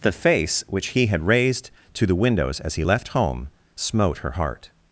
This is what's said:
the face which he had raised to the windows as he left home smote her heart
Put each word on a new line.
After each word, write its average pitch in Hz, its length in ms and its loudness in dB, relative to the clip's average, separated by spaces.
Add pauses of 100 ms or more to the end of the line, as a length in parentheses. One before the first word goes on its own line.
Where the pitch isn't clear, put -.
the 104 100 2
face 120 560 0
which 95 200 -4
he 127 200 2
had 85 200 0
raised 123 420 2 (240)
to - 120 2
the 92 100 4
windows 90 440 2
as - 160 -6
he 80 80 -2
left 92 280 0
home 71 400 -2 (260)
smote 101 440 0
her 67 120 -6
heart 73 400 -4 (220)